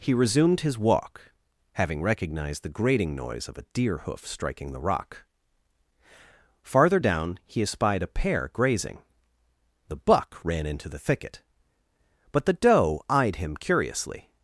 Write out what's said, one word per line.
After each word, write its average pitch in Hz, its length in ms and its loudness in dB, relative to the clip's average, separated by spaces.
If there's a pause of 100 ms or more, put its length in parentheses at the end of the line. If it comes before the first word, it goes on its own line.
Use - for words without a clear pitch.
He 131 140 0
resumed 139 460 4
his 135 180 -2
walk, - 520 0 (420)
having 78 280 -2
recognized 78 640 -2
the 82 60 -8
grating 104 460 0
noise 62 320 -8
of - 120 -14
a - 120 -16
deer 117 280 -2
hoof - 260 -10
striking 71 460 -8
the 65 80 -10
rock. - 460 -4 (1400)
Farther 175 360 4
down 87 480 0
he - 140 -6
espied 101 420 0
a 87 60 -4
pair 98 460 -2
grazing. 110 460 -2 (880)
The 76 80 -8
buck - 460 0
ran 82 240 -2
into 76 220 -8
the 73 100 -12
thicket; - 440 -4 (920)
but - 140 0
the 185 80 2
doe 120 560 4
eyed 131 260 2
him 78 220 -6
curiously. - 720 -4 (140)